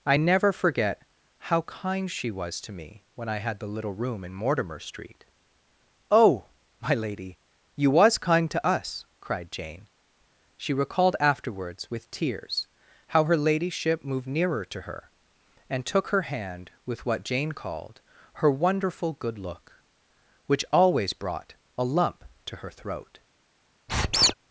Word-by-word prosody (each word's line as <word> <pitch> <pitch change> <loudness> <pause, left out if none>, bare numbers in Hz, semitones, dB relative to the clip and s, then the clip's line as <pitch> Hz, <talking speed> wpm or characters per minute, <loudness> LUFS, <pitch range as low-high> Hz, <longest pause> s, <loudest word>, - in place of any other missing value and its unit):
I 140 0 +6
never 185 +6 +5
forget 125 - 0 0.4
how 165 -1 +1
kind 190 +2 -4
she 125 -9 -4
was 90 -4 -6
to 105 - -11
me 95 +4 -14
when 115 -1 -8
I 110 -1 -2
had 110 -1 -4
the 105 - -8
little 105 0 -5
room 115 -1 -5
in 90 +1 -11
Mortimer 95 - -2
Street." - - -13 0.8
"Oh! - - +7 0.3
my - - +2
lady, 100 -5 -6 0.4
you 140 -1 +3
was 205 +10 +8
kind 165 -2 +3
to - - -2
us," - - 0
cried - - -6
Jane. 85 +7 -10 0.7
She - - -3
recalled 180 +7 +2
afterwards, 115 - -1
with 115 -1 -8
tears, - - -3 0.4
how 160 -1 +5
her 170 +1 +4
ladyship 160 +1 +1
moved 130 -1 -4
nearer 155 - 0
to - - -9
her - - -12 0.6
and 130 -1 -3
took 195 -1 +1
her 200 -2 +2
hand 90 - -8
with 120 -2 -7
what 115 -2 -1
Jane 135 +5 -1
called - - -9 0.4
"her 150 - +4
wonderful 180 +1 0
good 115 -4 -6
look," 90 -3 -12 0.6
which 140 0 +2
always 180 - +5
brought - - -8 0.2
a 125 - 0
lump 160 +8 +1 0.2
to - - -8
her - - -11
throat. - - -10
135 Hz, 145 wpm, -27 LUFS, 105-165 Hz, 0.8 s, was